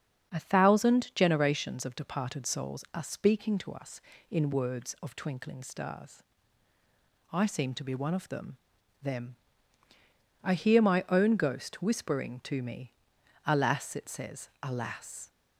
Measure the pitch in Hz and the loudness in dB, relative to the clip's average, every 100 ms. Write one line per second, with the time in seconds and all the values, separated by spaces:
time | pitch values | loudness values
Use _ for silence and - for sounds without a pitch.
0 | _ _ _ 165 - 190 190 208 240 247 | _ _ _ -10 2 6 8 8 6 4
1 | - - 175 156 143 147 - 127 135 - | 0 2 4 6 4 2 -4 -6 -8 -8
2 | 139 143 127 139 123 139 135 139 - - | -8 -6 -6 -6 -6 -4 -6 -8 -10 -10
3 | - - 208 214 - 202 - - - - | -10 2 2 2 -2 -4 -4 -12 -14 -20
4 | - - _ 165 147 139 123 127 120 - | -20 -20 _ 0 0 0 -2 -4 -10 -10
5 | - - 156 131 - 131 127 - 143 - | -12 -8 -8 -8 -10 -12 -12 -10 -8 -10
6 | 143 - _ _ _ _ _ _ _ _ | -14 -20 _ _ _ _ _ _ _ _
7 | _ _ _ 165 208 - 131 127 135 131 | _ _ _ 0 0 0 -4 -4 -6 -4
8 | 143 185 - - - 131 _ _ _ _ | -2 -2 -4 -10 -10 -16 _ _ _ _
9 | 139 123 120 123 _ _ _ _ _ _ | -6 -6 -8 -14 _ _ _ _ _ _
10 | _ _ _ _ 185 185 214 226 208 180 | _ _ _ _ -2 2 6 8 8 4
11 | - 185 214 220 147 123 - - 185 233 | 4 4 4 4 0 -2 -10 -4 -2 -2
12 | - 139 123 123 - 135 123 120 127 _ | -2 -4 -4 -10 -6 -4 -4 -8 -12 _
13 | _ _ _ _ - 147 127 139 - 143 | _ _ _ _ 0 2 4 0 -4 -10
14 | - - 131 - - _ 135 123 117 - | -10 -10 -10 -12 -18 _ -6 -4 -6 -10
15 | - - - _ _ | -14 -16 -16 _ _